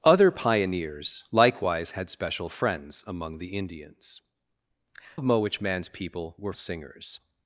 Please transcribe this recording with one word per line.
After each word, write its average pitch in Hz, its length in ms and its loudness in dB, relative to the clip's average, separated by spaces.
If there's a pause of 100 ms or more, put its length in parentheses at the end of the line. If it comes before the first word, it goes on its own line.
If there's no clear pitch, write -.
Other 185 280 8
pioneers 92 1000 -2
likewise 101 600 4
had 92 180 -8
special 85 400 -6
friends 76 560 -4
among 82 320 -8
the 90 180 -10
Indians. 85 640 -10 (960)
Of 147 80 -8
Mowich 113 380 2
Man's 92 280 -2
people 85 480 -8
were 98 180 -8
singers. - 680 -8 (260)